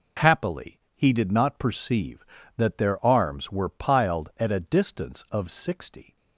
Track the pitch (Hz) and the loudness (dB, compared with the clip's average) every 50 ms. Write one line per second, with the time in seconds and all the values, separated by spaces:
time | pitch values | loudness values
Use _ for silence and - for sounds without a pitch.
0 | _ _ _ - 151 156 160 - - 95 80 65 65 - _ _ _ _ _ _ | _ _ _ 4 4 4 4 4 0 -6 -6 -6 -12 -16 _ _ _ _ _ _
1 | - 135 123 120 113 92 101 113 123 143 - _ - 123 104 - - - 127 110 | 2 4 4 4 2 2 2 2 2 0 -2 _ -4 -4 -2 -4 -4 -2 -2 -2
2 | 82 65 60 - - _ - - - _ _ - 117 107 - - 110 101 98 - | -2 -4 -10 -14 -20 _ -20 -20 -20 _ _ 0 0 0 2 2 2 2 2 2
3 | - 117 131 120 92 73 71 71 - - 98 98 95 - _ _ - - 139 131 | 2 2 4 4 2 0 -4 -8 -10 -8 -4 -4 -4 -4 _ _ 0 2 2 2
4 | 113 92 85 82 78 - _ - 117 110 104 95 85 _ - 185 202 - - - | 2 2 -2 -4 -4 -8 _ -4 -2 -2 0 -2 -2 _ 0 0 0 -2 -8 -10
5 | 80 64 65 - - _ - 107 92 87 - - - 175 175 _ - - - - | -10 -10 -10 -16 -12 _ -6 -6 -6 -6 -12 -10 -8 -8 -8 _ -12 -20 -18 -20
6 | - _ _ _ _ _ _ | -20 _ _ _ _ _ _